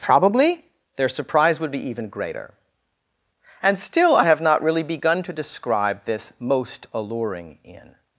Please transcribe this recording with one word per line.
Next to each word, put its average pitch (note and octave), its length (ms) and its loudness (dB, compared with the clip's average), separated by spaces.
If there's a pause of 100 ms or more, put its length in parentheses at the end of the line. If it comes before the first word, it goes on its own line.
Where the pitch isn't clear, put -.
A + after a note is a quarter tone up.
Probably A3 640 4 (320)
their C3+ 100 0
surprise D3+ 520 0
would D3+ 120 -4
be C3+ 180 -6
even A2 200 -8
greater. E2 460 -8 (1080)
And G3 160 2
still E4 380 2
I - 80 4
have D#3+ 160 4
not D#3+ 240 2
really D#3+ 200 0
begun E3 400 -2
to F3+ 100 -10
describe G#2 720 -4
this A2 340 -6
most B2+ 540 -2
alluring G#2 720 -6
inn. - 320 -20 (220)